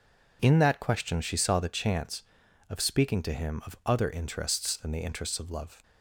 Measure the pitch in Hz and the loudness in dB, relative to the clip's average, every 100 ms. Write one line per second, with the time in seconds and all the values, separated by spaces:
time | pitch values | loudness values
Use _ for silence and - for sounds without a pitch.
0 | _ _ _ _ 123 160 147 - - 117 | _ _ _ _ 6 8 6 4 0 -2
1 | - 85 - 90 - 92 85 - 110 90 | 0 -4 -2 -2 2 2 0 -2 0 0
2 | 73 - _ _ _ _ _ 90 - - | -4 -12 _ _ _ _ _ -4 0 2
3 | 135 104 82 78 80 78 - - - 120 | 2 0 -2 -4 -4 -4 -10 -6 0 2
4 | 101 85 78 - 78 - - - 80 80 | 0 -2 -6 -6 -4 -4 -4 -6 -4 -4
5 | 82 - 82 - 82 80 78 - _ _ | -4 -6 -6 -6 -6 -8 -10 -16 _ _